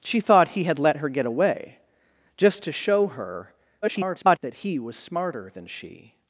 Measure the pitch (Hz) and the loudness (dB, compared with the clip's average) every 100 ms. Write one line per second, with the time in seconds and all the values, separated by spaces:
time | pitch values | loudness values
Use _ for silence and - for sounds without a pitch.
0 | - 233 - 196 165 202 165 147 151 147 | -2 -2 6 6 6 0 -2 2 2 2
1 | 147 135 120 120 190 - - _ _ _ | -4 -2 -2 2 2 0 -8 _ _ _
2 | _ _ _ - 196 - - 143 - 202 | _ _ _ 2 2 2 -10 -6 -2 0
3 | 202 - 92 87 95 _ _ _ 214 208 | -2 -4 -10 -12 -14 _ _ _ -4 -2
4 | 185 175 190 170 127 - 202 156 117 117 | -6 2 4 4 0 -8 -6 -6 -6 -12
5 | - 170 180 127 95 92 87 - 85 85 | -8 -6 -6 -8 -14 -16 -14 -16 -16 -20
6 | 113 _ | -20 _